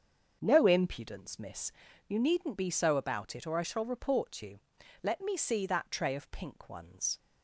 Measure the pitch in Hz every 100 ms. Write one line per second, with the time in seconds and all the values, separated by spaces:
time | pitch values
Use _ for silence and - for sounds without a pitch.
0 | _ _ _ _ 170 302 220 180 180 -
1 | 113 98 92 - 98 - - - - -
2 | _ 214 262 349 302 208 185 - 165 143
3 | 131 110 98 127 165 165 170 226 226 247
4 | - 262 - - 101 98 _ _ - -
5 | 190 240 392 392 - 220 190 180 - -
6 | 151 139 - - 160 - - 95 85 95
7 | - - _ _